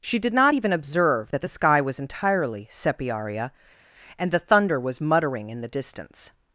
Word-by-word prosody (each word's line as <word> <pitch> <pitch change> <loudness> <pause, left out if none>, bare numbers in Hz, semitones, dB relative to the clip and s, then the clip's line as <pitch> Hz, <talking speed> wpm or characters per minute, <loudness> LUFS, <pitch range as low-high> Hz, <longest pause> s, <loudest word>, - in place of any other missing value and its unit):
She 240 - -1
did 240 +1 -2
not 270 +3 +6
even 240 -8 0
observe 155 -7 +1
that 140 +3 -4
the 180 - -5
sky 150 -3 +4
was 135 -1 -3
entirely 140 - -2
sepiaria, 115 -2 -2 0.7
and 180 +1 -3
the 175 - +2
thunder 200 -4 +3
was 130 +2 -5
muttering 150 -8 0
in 120 +1 -11
the 115 - -9
distance. 135 0 -4
150 Hz, 175 wpm, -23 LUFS, 125-180 Hz, 0.7 s, not